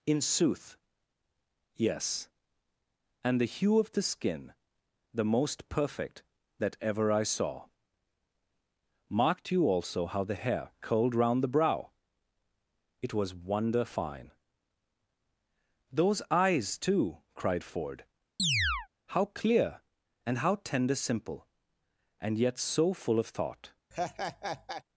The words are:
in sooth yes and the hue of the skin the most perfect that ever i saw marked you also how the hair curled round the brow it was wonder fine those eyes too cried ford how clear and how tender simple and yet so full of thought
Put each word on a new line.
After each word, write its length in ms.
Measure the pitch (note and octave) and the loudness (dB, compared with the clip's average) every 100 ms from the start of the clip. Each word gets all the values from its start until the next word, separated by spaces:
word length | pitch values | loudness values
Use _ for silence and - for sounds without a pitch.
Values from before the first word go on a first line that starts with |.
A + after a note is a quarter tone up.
| - | 2
in 120 | D3+ | 0
sooth 580 | - - E3 - - - _ _ _ _ _ _ _ _ _ | 2 2 2 2 -6 -20 _ _ _ _ _ _ _ _ _
yes 540 | - A2 D#2+ - - - _ _ _ _ _ _ _ _ _ | 0 0 0 -4 -6 -10 _ _ _ _ _ _ _ _ _
and 160 | B2+ B2+ | -2 0
the 120 | A#2+ | 0
hue 280 | - G3+ A3 | 0 2 4
of 120 | G#3+ | 2
the 100 | - | -2
skin 520 | - - G2 D2+ C2 - _ _ _ _ _ | -4 -4 -4 -4 -10 -20 _ _ _ _ _
the 120 | A2+ | -2
most 440 | G#2+ A#2 C#3+ - - | 0 0 0 -6 -4
perfect 540 | - D3 - D2 - _ _ _ _ | -2 -2 -4 -8 -10 _ _ _ _
that 160 | G2+ - | -4 -2
ever 300 | A2 G#2 G#2+ | -4 0 2
i 140 | G#2 | 2
saw 420 | A2 - E2 C2+ - _ _ _ _ _ _ _ _ _ _ _ _ _ _ | 0 -2 -4 -4 -16 _ _ _ _ _ _ _ _ _ _ _ _ _ _
marked 420 | G#2 C3+ F3 - | 2 2 2 0
you 180 | F#3 C3+ | 2 4
also 380 | F2+ - F#2+ E2+ | 2 0 -4 -2
how 160 | G2 | -2
the 140 | G2 G2+ | -2 -4
hair 360 | B2+ F#2 C2 _ | -2 -2 -6 _
curled 360 | - A2+ B2 A#2 | -2 2 2 2
round 260 | A#2 B2 | 2 2
the 120 | B2+ | 2
brow 360 | C#3+ D#3+ D#2 - _ _ _ _ _ _ _ _ _ _ _ | 2 2 0 -6 _ _ _ _ _ _ _ _ _ _ _
it 100 | B2 | -4
was 220 | G#2+ F#2+ | -2 -2
wonder 500 | F2 F2 G#2 A2+ A#2 | -4 -2 0 2 0
fine 480 | A2+ - D#2+ C#2+ A#1+ _ _ _ _ _ _ _ _ _ _ _ _ _ _ _ _ | 0 -4 -4 -8 -16 _ _ _ _ _ _ _ _ _ _ _ _ _ _ _ _
those 300 | C3 F#3 G#3 - | 2 2 2 2
eyes 480 | E3+ F#3+ D#3+ G2 - | 4 4 2 0 -4
too 400 | - G3 G2+ D#2+ _ | 0 2 2 -4 _
cried 300 | - G2+ F2+ | -4 0 0
ford 420 | - F2+ D2 C#2 - _ _ - C6+ C6+ C6+ C6+ G#5 _ _ | -2 -6 -6 -10 -16 _ _ -4 -2 2 0 0 -6 _ _
how 120 | - - | -2 -2
clear 560 | - G#3+ A#3 F2+ - _ _ _ _ | -2 2 4 2 -2 _ _ _ _
and 140 | - A#2+ | -4 0
how 180 | D#3 G3+ | 0 -2
tender 320 | - C3 B2+ C3+ | -2 0 0 0
simple 500 | - A2+ - D2+ _ _ _ _ _ _ _ _ | -2 -2 -4 -12 _ _ _ _ _ _ _ _
and 180 | G#2+ A2 | -4 0
yet 200 | B2 B2+ | 0 0
so 340 | - - E3+ | -4 2 2
full 280 | F3+ - A2+ | 0 0 0
of 80 | A2 | 0
thought 440 | - D2+ - - _ _ - E3+ - F3 - G3+ D#3 - G4+ _ | -4 -4 -6 -20 _ _ -8 -6 -6 -8 -8 -10 -8 -10 -12 _